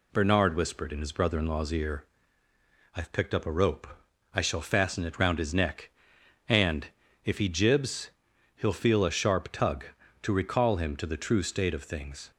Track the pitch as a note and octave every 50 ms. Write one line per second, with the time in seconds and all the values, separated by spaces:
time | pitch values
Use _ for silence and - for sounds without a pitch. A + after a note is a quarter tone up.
0 | _ _ _ G#2+ G2+ G2 G#2 G#2 G2+ F#2 D#2 E2+ D#2+ - - - D#2 D2 D2+ D2
1 | D2+ D2+ - - F2+ E2+ E2 D#2+ D#2 D#2+ D#2 D#2 D#2 D2+ E2 D#2+ D2+ D2+ D2 C#2+
2 | - _ _ _ _ _ _ _ _ _ _ _ _ _ _ _ _ _ _ -
3 | E2+ - - - G2+ - - F2+ - E2+ D#2 E2 G2 F2 C#2+ - - - - -
4 | _ _ _ _ _ _ - F#2+ F2+ - - E2+ - - - G2+ F#2+ F#2 - -
5 | F2 E2 - - F#2+ F2+ E2 D#2+ E2 D2 D#2 F#2+ F2+ D#2 - - - - _ _
6 | _ _ _ _ _ _ _ _ _ - A#2+ G#2+ G2 E2+ D#2+ D2 C#2+ - _ _
7 | _ _ _ _ _ A2 F#2+ - G#2 G2 E2 E2 G2+ A2+ C3+ D3 C3+ A#2+ - -
8 | - - _ _ _ _ _ _ _ _ _ _ - G#2+ F#2 - - A#2 A2 G#2
9 | G2 E2 - - - A2 F#2+ F2+ - - - - B2+ F2+ D2+ C#2 - - - _
10 | - _ _ _ - - G2+ F#2+ F2+ - - B2+ B2 A#2 G#2+ E2+ E2 D2+ C#2+ -
11 | - D#2 D#2+ D#2 - - A#2+ G2+ E2+ - - - F#2+ F2 D#2+ D2+ - - E2+ D2+
12 | C#2+ C#2 C#2 - - - _